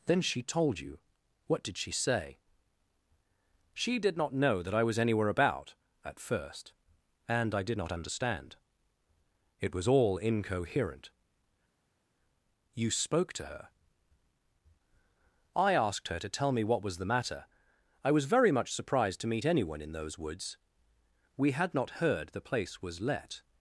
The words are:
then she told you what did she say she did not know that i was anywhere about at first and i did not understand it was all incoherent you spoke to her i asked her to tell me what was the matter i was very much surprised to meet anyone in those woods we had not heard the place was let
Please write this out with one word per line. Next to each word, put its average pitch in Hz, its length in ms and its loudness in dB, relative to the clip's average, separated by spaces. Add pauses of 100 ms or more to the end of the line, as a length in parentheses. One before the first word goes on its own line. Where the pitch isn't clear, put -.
then 180 140 4
she - 200 -2
told 151 380 0
you 71 200 -12 (480)
what - 160 0
did 98 140 -6
she - 140 -8
say 85 480 -2 (1300)
she 247 260 -2
did 185 180 2
not 147 160 0
know 135 300 4
that 92 100 -2
i 110 100 6
was 113 140 2
anywhere 110 320 4
about 98 460 2 (280)
at - 160 -12
first - 540 -6 (540)
and 117 260 0
i 98 100 0
did 101 140 -2
not 90 180 -4
understand 82 640 -4 (1040)
it 98 140 -4
was 90 140 -2
all 120 300 4
incoherent 95 920 -2 (1700)
you 113 140 0
spoke 170 440 -2
to - 120 -8
her 71 240 -14 (1900)
i 190 180 4
asked 110 340 2
her 95 120 -4
to 104 100 -6
tell 139 220 0
me 117 120 2
what 107 180 2
was 95 160 -4
the 92 140 -4
matter 117 340 -2 (600)
i 139 80 4
was 151 120 4
very 214 280 4
much 117 180 0
surprised 110 500 0
to 113 60 -4
meet 113 180 -2
anyone 95 360 2
in 78 120 -10
those 78 260 -8
woods 80 380 -8 (800)
we 139 140 2
had 165 240 -2
not 127 280 -2
heard 92 260 0
the - 200 -10
place 110 320 -4
was 87 200 -8
let 117 420 -6 (180)